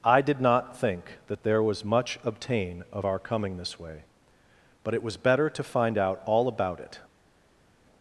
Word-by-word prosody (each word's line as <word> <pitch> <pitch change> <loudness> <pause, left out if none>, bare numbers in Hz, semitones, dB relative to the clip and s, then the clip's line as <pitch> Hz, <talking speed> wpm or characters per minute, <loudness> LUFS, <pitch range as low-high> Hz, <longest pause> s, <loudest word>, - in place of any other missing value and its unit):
I 130 - +8
did 140 -1 0
not 125 0 +4
think 90 -8 -3
that 105 - -7
there 110 0 +3
was 110 -1 0
much 120 +3 +1
obtain 105 -6 -3
of 100 -1 -4
our 95 -1 0
coming 100 -6 -4
this 90 0 -7
way, 80 -2 -14 0.8
but 110 - -3
it - - 0
was 115 -2 -6
better 130 +5 +4
to 130 - -6
find 115 -3 +1
out 95 -1 +1
all 115 +3 +4
about 95 -7 -2
it." - - -15
110 Hz, 180 wpm, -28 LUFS, 95-120 Hz, 0.8 s, I